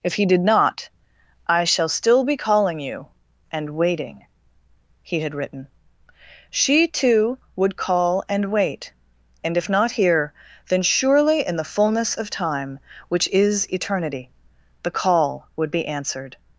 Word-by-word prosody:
If 180 Hz, -, -2 dB
he 205 Hz, -, +2 dB
did 185 Hz, -1 st, +4 dB
not 215 Hz, +4 st, +2 dB, 0.6 s
"I 170 Hz, 0 st, +3 dB
shall 170 Hz, -1 st, +2 dB
still 235 Hz, -, +4 dB
be 290 Hz, +3 st, 0 dB
calling 210 Hz, -, +1 dB
you, 140 Hz, -, -9 dB, 0.4 s
and 150 Hz, -1 st, -6 dB
waiting," 165 Hz, -, -2 dB, 0.8 s
he 165 Hz, -, -4 dB
had 155 Hz, -1 st, -5 dB
written. 140 Hz, -1 st, -8 dB, 0.8 s
She, 310 Hz, +5 st, +4 dB
too, 250 Hz, -5 st, +2 dB, 0.2 s
would 195 Hz, +1 st, 0 dB
call 180 Hz, 0 st, 0 dB
and 200 Hz, -1 st, -2 dB
wait, 205 Hz, -, -2 dB, 0.5 s
and 170 Hz, +1 st, -1 dB
if 175 Hz, -, -2 dB
not 205 Hz, +4 st, +2 dB
here, 170 Hz, -10 st, +2 dB, 0.4 s
then 185 Hz, 0 st, +1 dB
surely 290 Hz, -, +4 dB
in 170 Hz, -2 st, -3 dB
the 155 Hz, 0 st, -4 dB
fullness 215 Hz, +4 st, +1 dB
of 220 Hz, -2 st, -6 dB
time 140 Hz, -6 st, -4 dB, 0.3 s
which 175 Hz, 0 st, +1 dB
is 205 Hz, +1 st, +2 dB
eternity 160 Hz, -9 st, -4 dB, 0.5 s
the 175 Hz, -, -3 dB
call 170 Hz, -7 st, +1 dB
would 160 Hz, -1 st, -2 dB
be 170 Hz, 0 st, -2 dB
answered. 135 Hz, -3 st, -6 dB
180 Hz, 145 wpm, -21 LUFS, 155-210 Hz, 0.8 s, did